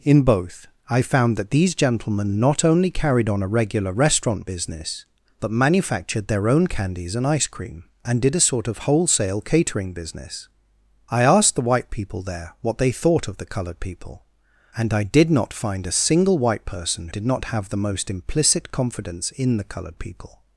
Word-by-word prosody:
In 145 Hz, -1 st, +6 dB
both 100 Hz, -9 st, 0 dB, 0.2 s
I 125 Hz, +2 st, +2 dB
found 120 Hz, -5 st, +2 dB
that 105 Hz, -1 st, -6 dB
these 170 Hz, +5 st, +3 dB
gentlemen 105 Hz, -7 st, -1 dB
not 145 Hz, +7 st, +3 dB
only 170 Hz, +3 st, +4 dB
carried 125 Hz, -9 st, 0 dB
on 100 Hz, -2 st, -1 dB
a -, -, -4 dB
regular 105 Hz, -3 st, -1 dB
restaurant 125 Hz, -4 st, +2 dB
business, 85 Hz, -3 st, -7 dB, 0.3 s
but 110 Hz, -, -5 dB
manufactured 130 Hz, -, 0 dB
their 110 Hz, -1 st, -1 dB
own 155 Hz, +8 st, +4 dB
candies 90 Hz, -, -6 dB
and 125 Hz, +3 st, -2 dB
ice 150 Hz, -3 st, +2 dB
cream, 85 Hz, +3 st, -14 dB, 0.2 s
and 120 Hz, 0 st, -1 dB
did 135 Hz, +7 st, +1 dB
a 175 Hz, -, +6 dB
sort 120 Hz, -3 st, -4 dB
of 115 Hz, -, -5 dB
wholesale 140 Hz, -, +2 dB
catering 105 Hz, -, -1 dB
business. 85 Hz, -2 st, -12 dB, 0.6 s
I 120 Hz, +1 st, +1 dB
asked 200 Hz, +10 st, +6 dB
the 140 Hz, -5 st, -2 dB
white 125 Hz, 0 st, 0 dB
people 95 Hz, -4 st, -9 dB
there 85 Hz, -2 st, -10 dB
what 115 Hz, -1 st, -4 dB
they 130 Hz, 0 st, +2 dB
thought 165 Hz, +6 st, +1 dB
of 100 Hz, -2 st, -10 dB
the -, -, -11 dB
coloured 90 Hz, -3 st, -9 dB
people, 90 Hz, -3 st, -14 dB, 0.5 s
and 115 Hz, -1 st, -3 dB
I 105 Hz, -1 st, +1 dB
did 150 Hz, -, +4 dB
not 150 Hz, -7 st, +1 dB
find 95 Hz, -4 st, -6 dB
a 90 Hz, -, 0 dB
single 180 Hz, +3 st, +4 dB
white 115 Hz, -4 st, -1 dB
person 85 Hz, -1 st, -5 dB
did 105 Hz, +5 st, -9 dB
not 130 Hz, +1 st, -2 dB
have 105 Hz, -3 st, -5 dB
the 100 Hz, 0 st, -3 dB
most 100 Hz, 0 st, -4 dB
implicit 150 Hz, -, +1 dB
confidence 110 Hz, -, -5 dB
in 130 Hz, -5 st, -1 dB
the 100 Hz, -, -5 dB
coloured -, -, -13 dB
people. -, -, -17 dB
115 Hz, 185 wpm, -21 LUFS, 95-140 Hz, 0.6 s, In